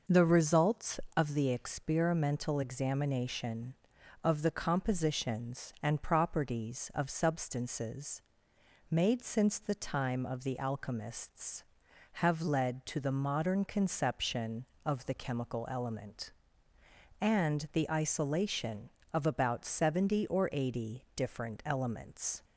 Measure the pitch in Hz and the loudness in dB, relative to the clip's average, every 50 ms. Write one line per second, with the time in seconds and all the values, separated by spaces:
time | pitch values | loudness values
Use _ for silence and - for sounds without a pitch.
0 | _ - 175 180 175 165 170 170 156 151 170 160 160 202 233 - - - - - | _ 6 6 8 8 8 8 6 6 8 6 6 6 6 4 0 -4 -8 -8 -8
1 | - - - - 156 147 143 147 139 131 123 120 - - - - - - 156 160 | -8 -2 0 0 0 2 2 2 2 2 2 0 -2 -8 -12 -8 -2 0 2 2
2 | 170 170 175 165 151 143 147 143 - - 147 143 135 123 127 - 135 131 135 139 | 4 4 2 2 2 2 0 0 -2 -2 0 0 -2 -4 -2 -2 0 0 2 0
3 | 147 143 139 127 123 127 - - - 117 113 113 117 127 - _ _ _ _ _ | 0 0 0 0 -2 -2 -4 -6 -4 -4 -4 -6 -8 -10 -12 _ _ _ _ _
4 | - - - - - 160 156 151 151 165 - - - 170 170 190 - - 208 170 | -20 -20 -20 -2 0 0 0 2 0 0 0 0 0 0 0 2 2 0 0 2
5 | 160 156 151 - - 127 113 107 120 120 123 - - - - - - 147 151 143 | 0 0 0 -2 -4 -4 -4 -4 -6 -8 -10 -10 -14 -16 -12 -4 0 0 0 0
6 | - - 170 156 165 - - 160 143 - 123 117 110 113 123 - - - - 139 | 0 2 2 2 2 2 0 -2 -2 0 -2 -4 -4 -6 -8 -10 -12 -6 -6 -6
7 | 139 139 - - - 165 160 165 - - - 120 247 247 - - 113 110 - - | -6 -4 -4 0 0 0 0 -2 -10 -6 -6 -4 -4 -6 -6 -6 -6 -6 -6 -8
8 | 147 - - - _ _ _ _ _ _ _ _ _ _ - - _ - 160 165 | -10 -12 -12 -14 _ _ _ _ _ _ _ _ _ _ -20 -20 _ 0 2 4
9 | 175 208 247 240 - - - 220 208 208 - - - - 202 - - - - 143 | 4 4 2 0 -4 -4 0 2 2 2 0 -2 -4 -6 -6 -4 -4 -4 -2 0
10 | 135 131 127 127 127 - 131 127 127 135 127 - 135 135 139 - - - 123 110 | 0 0 0 -2 -2 -4 -6 -4 -4 -4 -4 -2 -2 -4 -4 -4 -4 -4 -4 -4
11 | 107 110 - - - - _ - - - - - - _ _ _ _ _ - - | -6 -8 -10 -12 -14 -16 _ -14 -14 -12 -12 -14 -16 _ _ _ _ _ -20 -20
12 | - _ - - - 175 170 160 160 147 147 135 127 127 123 131 _ - - 151 | -20 _ -4 2 2 2 2 2 0 2 2 2 2 0 -2 -4 _ -6 -6 -2
13 | 131 139 135 135 139 139 143 151 160 180 185 196 196 - - 208 196 180 - - | 0 0 0 2 0 0 0 0 0 2 0 0 -2 0 0 0 0 0 0 0
14 | 147 123 - - - - - 123 113 113 113 117 127 _ _ _ _ 151 143 123 | 0 0 0 -2 -6 -4 -2 -2 -2 -2 -4 -8 -10 _ _ _ _ -4 -4 -2
15 | - - 131 - - - 123 120 120 - - 117 117 127 131 127 123 117 113 107 | -4 -6 -6 -6 -4 -4 -4 -4 -4 -4 -4 -6 -4 -4 -4 -4 -4 -4 -6 -6
16 | 104 104 - - - - - _ _ _ _ _ _ _ _ _ - - - - | -10 -14 -14 -14 -16 -16 -16 _ _ _ _ _ _ _ _ _ -20 -20 -20 -20
17 | - - - - 196 214 220 208 170 151 151 147 156 - - 160 156 - 160 156 | -20 -20 -8 0 2 4 4 4 4 2 2 0 -2 0 0 0 0 2 0 0
18 | 156 - - - 151 139 147 170 208 202 - - - 110 110 104 113 - _ _ | 0 0 0 0 0 0 2 0 0 0 -2 -4 -4 -6 -6 -8 -10 -16 _ _
19 | _ _ - 160 143 156 131 - 131 120 120 - - - - - 160 156 151 180 | _ _ -4 0 0 0 2 2 2 2 0 -2 -6 -10 -2 2 2 2 4 2
20 | 196 196 208 208 208 - - 185 190 - - 147 135 127 120 123 113 110 113 127 | 2 2 2 0 0 0 0 0 0 0 0 0 -2 0 -2 -2 -4 -4 -8 -10
21 | - _ _ - 135 - - - 120 117 107 - - 156 143 131 127 120 110 82 | -14 _ _ -4 -4 -2 -2 -6 -6 -6 -6 -8 -4 -4 -2 -2 -2 -2 -4 -6
22 | 67 - 78 - - - - - - _ _ | -8 -14 -14 -10 -8 -8 -8 -8 -14 _ _